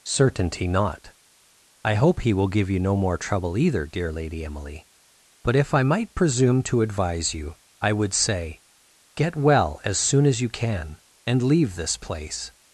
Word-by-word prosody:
"Certainty 95 - +1
not. 95 +3 -2 0.7
I 110 -1 +1
hope 165 +11 +3
he 115 -3 +2
will 95 0 +1
give 100 0 0
you 95 -1 0
no 95 +2 +1
more 95 -3 0
trouble 90 +1 -3
either, 160 - +1
dear 85 +1 -6
Lady 80 0 -8
Emily. 75 0 -13 0.6
But 120 +2 +2
if 145 +2 +2
I 145 - +5
might 180 - 0
presume 130 -6 +3
to 120 -2 +1
advise 90 -7 -1
you, 75 0 -10 0.3
I 105 0 +2
would 105 -2 -1
say 85 -7 0 0.6
Get 155 +2 -1
well 140 - +3
as 100 -3 -1
soon 140 0 +4
as 135 -4 +3
you 125 - -1
can, 95 -10 -5 0.3
and 125 +2 +1
leave 135 - +3
this 80 -2 -2
place." 75 -1 -8
100 Hz, 175 wpm, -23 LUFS, 85-130 Hz, 0.7 s, I